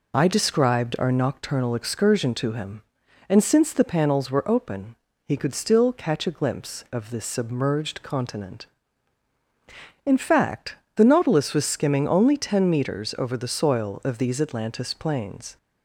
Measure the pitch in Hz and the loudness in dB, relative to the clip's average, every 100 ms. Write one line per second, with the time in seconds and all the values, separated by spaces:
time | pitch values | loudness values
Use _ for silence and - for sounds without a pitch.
0 | _ 131 180 208 - - 127 120 120 - | _ 2 2 2 0 2 2 2 -2 -2
1 | 127 127 131 - - 139 123 117 - - | 0 2 0 -4 -4 -2 -2 -4 -6 0
2 | 202 208 131 113 120 117 98 107 _ _ | 2 4 0 -2 -4 -6 -10 -12 _ _
3 | _ _ _ 208 - 311 311 - 254 170 | _ _ _ 4 6 4 4 2 0 2
4 | 151 139 127 135 - 240 - 98 104 - | 2 2 0 -2 0 -2 -2 -10 -10 -18
5 | _ _ - 143 143 - - 226 247 247 | _ _ -6 -4 -4 -6 2 4 4 0
6 | - 156 - 151 131 - - - - 120 | -4 -4 -4 -2 -4 -4 -10 -16 -8 -10
7 | 107 117 - - 117 123 139 147 151 - | -8 -10 -6 -6 -6 -2 -2 -2 -4 -12
8 | - 135 123 107 98 101 - _ _ _ | -6 -6 -4 -8 -12 -14 -20 _ _ _
9 | _ _ _ _ _ _ _ - - _ | _ _ _ _ _ _ _ -20 -20 _
10 | - 262 - 311 135 - - - _ - | 0 0 4 2 2 -4 -14 -18 _ 4
11 | 226 320 339 165 - 151 - - 151 139 | 6 6 6 2 2 -2 -2 -2 0 0
12 | 147 175 247 285 - 202 185 156 127 95 | 2 4 4 2 0 0 2 2 0 -4
13 | 107 - 127 123 120 - 156 120 107 98 | -8 -6 -4 -4 -6 0 0 2 -2 -4
14 | 135 120 123 127 151 117 113 - 123 - | -6 -2 -2 -2 -4 -4 -6 -8 -10 -6
15 | 160 143 101 - - - _ _ | -4 -4 -6 -12 -16 -20 _ _